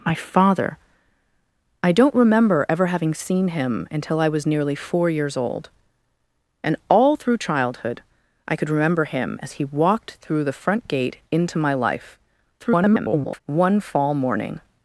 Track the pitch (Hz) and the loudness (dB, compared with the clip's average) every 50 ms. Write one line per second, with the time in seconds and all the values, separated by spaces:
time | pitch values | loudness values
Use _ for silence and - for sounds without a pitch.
0 | _ 170 160 - - - - 185 190 196 190 147 123 - - _ _ _ _ _ | _ -2 -4 -4 -6 0 2 4 4 4 4 2 -2 -4 -6 _ _ _ _ _
1 | _ _ _ _ _ _ _ _ _ _ _ _ _ _ _ _ - 180 170 196 | _ _ _ _ _ _ _ _ _ _ _ _ _ _ _ _ 0 2 4 6
2 | 254 294 - 247 240 220 214 226 233 214 180 147 - - 165 165 185 175 180 175 | 4 4 6 4 4 6 6 4 4 4 4 2 2 0 0 0 0 0 0 -2
3 | 170 156 156 - - - 190 185 190 180 165 160 131 127 117 - 82 - 156 151 | -2 -2 -4 -4 -4 -4 -2 0 0 -2 -2 -2 -4 -2 -4 -6 -6 -6 -8 -8
4 | 147 - 160 160 160 156 151 156 147 156 151 151 147 143 143 - - - - 175 | -4 -4 -2 0 0 0 0 -2 -2 -2 -2 0 -2 -2 -4 -6 -6 -4 -2 0
5 | 175 170 160 151 147 143 139 135 123 - - - - - _ _ _ _ _ _ | 0 0 0 -2 -4 -4 -4 -4 -4 -4 -6 -8 -10 -14 _ _ _ _ _ _
6 | _ _ _ _ _ _ _ _ _ _ _ _ - - - - _ _ - 208 | _ _ _ _ _ _ _ _ _ _ _ _ -4 -4 -4 -4 _ _ 4 6
7 | 254 285 302 294 - 247 240 226 - - 156 139 127 123 127 - - 113 139 - | 6 4 2 0 0 -2 -2 -2 -2 -2 0 0 0 -2 -4 -6 -6 -6 -6 -8
8 | _ _ _ _ _ _ _ _ _ - 151 - 165 151 151 151 151 160 175 165 | _ _ _ _ _ _ _ _ _ -6 -4 -4 -2 -2 0 0 2 2 2 0
9 | 156 - - 131 117 82 - - - - - - 147 139 143 143 160 180 208 226 | -2 -2 -2 -4 -4 -4 -6 -10 -12 -14 -8 -8 -8 -6 -2 0 2 2 2 0
10 | _ - - _ - - 160 151 147 139 131 - - 185 196 240 _ - 147 135 | _ -14 -20 _ -8 -4 -4 -2 -2 -2 -6 -2 -2 -2 -2 -2 _ -4 -4 -2
11 | 127 131 - - _ _ - 165 175 170 - 165 151 143 139 131 120 101 69 - | -2 -4 -6 -10 _ _ -2 -2 -2 0 -2 -2 -2 0 0 0 0 -2 -2 -4
12 | - - - _ _ _ _ _ _ _ _ _ - - 233 170 180 208 214 214 | -10 -18 -20 _ _ _ _ _ _ _ _ _ -2 0 2 4 4 4 2 2
13 | - - - 151 131 - - - _ - 143 165 180 185 202 208 - - - 143 | 2 0 -2 -2 -2 -4 -8 -12 _ -4 0 0 2 2 2 0 -2 -2 -2 0
14 | 139 143 147 143 131 127 110 104 110 - - 82 _ _ _ _ | 0 0 0 -2 -2 -2 -2 -2 -4 -6 -10 -12 _ _ _ _